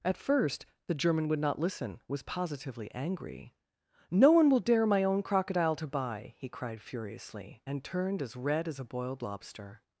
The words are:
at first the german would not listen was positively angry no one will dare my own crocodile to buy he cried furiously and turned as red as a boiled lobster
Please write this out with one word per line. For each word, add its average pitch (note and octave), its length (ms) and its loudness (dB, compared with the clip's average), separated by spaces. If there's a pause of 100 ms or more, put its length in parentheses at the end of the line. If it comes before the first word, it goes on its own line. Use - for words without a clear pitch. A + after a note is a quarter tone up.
at F#3 140 0
first B3 480 0 (220)
the E3 80 0
german D#3+ 320 2
would D3+ 120 2
not D3 200 0
listen C#3+ 480 -4
was C#3 160 -4
positively C3+ 680 -6
angry - 600 -8 (560)
no A#3 220 8
one D#4+ 180 8
will C4+ 100 6
dare A3+ 260 4
my G3+ 180 4
own G3 200 2
crocodile F3+ 520 2
to D3+ 120 -6
buy B2 500 -6
he B2+ 120 -8
cried A2+ 320 -8
furiously A2 840 -10
and C#3 180 -6
turned F#3 380 -2
as B2 140 -6
red D3 320 -2
as C#3 120 -8
a C3+ 40 -8
boiled B2+ 380 -6
lobster G2+ 600 -10 (180)